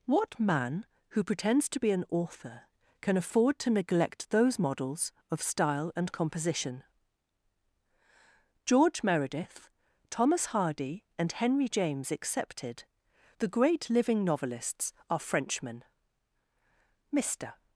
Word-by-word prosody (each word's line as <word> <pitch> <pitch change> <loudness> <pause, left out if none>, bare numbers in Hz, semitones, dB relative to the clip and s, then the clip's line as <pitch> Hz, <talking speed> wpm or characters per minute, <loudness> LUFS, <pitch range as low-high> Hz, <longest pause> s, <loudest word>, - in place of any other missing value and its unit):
What 305 - +1
man 165 - 0 0.2
who 210 - 0
pretends 215 - +2
to 285 - -3
be 220 -5 +3
an 180 -3 0
author 170 0 -5 0.4
can 195 -2 +2
afford 230 - +3
to 250 - -1
neglect 190 -6 +1
those 235 +3 +5
models 140 - -1 0.2
of 160 -1 -3
style 155 -2 +1
and 175 +1 -2
composition. 160 -6 -2 1.8
George 285 +3 +5
Meredith, 160 -4 -1 0.4
Thomas 295 +10 +3
Hardy 165 - -2
and 170 0 0
Henry 255 +6 +2
James 160 - -1
excepted, - - -4 0.6
the 225 - +1
great 270 +7 +2
living 235 -2 +3
novelists 140 -8 -2 0.2
are - - 0
Frenchmen. 120 -1 -3 1.3
Mister. 285 -2 -1
185 Hz, 110 wpm, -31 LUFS, 155-235 Hz, 1.8 s, those